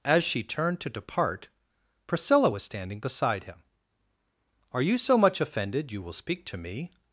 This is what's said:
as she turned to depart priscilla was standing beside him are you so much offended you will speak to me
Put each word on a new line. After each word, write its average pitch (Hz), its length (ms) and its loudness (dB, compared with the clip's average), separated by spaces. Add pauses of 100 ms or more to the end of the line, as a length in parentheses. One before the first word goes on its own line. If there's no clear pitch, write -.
as 165 200 4
she 120 200 -2
turned 175 360 -2
to - 100 -6
depart 104 600 -4 (580)
priscilla 262 420 4
was 101 160 0
standing 98 360 -8
beside 113 440 -2
him - 200 -18 (1080)
are 127 100 -2
you 196 160 2
so 247 200 4
much 196 240 6
offended 120 500 -2
you 101 100 -6
will 87 120 -10
speak - 340 -6
to 98 100 -8
me 92 340 -8 (220)